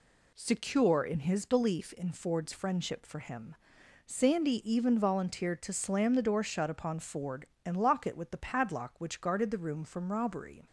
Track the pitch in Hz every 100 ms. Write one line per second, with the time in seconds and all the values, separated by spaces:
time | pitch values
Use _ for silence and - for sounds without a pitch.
0 | _ _ _ - - 180 - 285 220 151
1 | - 160 147 196 - 247 233 165 - -
2 | 175 - 175 165 156 - 190 180 - 160
3 | - 151 - 120 113 - _ - - -
4 | - - 254 339 294 233 214 233 247 233
5 | 202 190 185 - 175 170 - 185 - 196
6 | 220 254 220 208 214 - 156 160 165 160
7 | - 156 139 131 - _ 180 175 233 285
8 | - - 170 175 - 254 240 143 120 _
9 | 170 - 180 196 226 208 165 151 156 175
10 | 180 214 233 175 143 143 -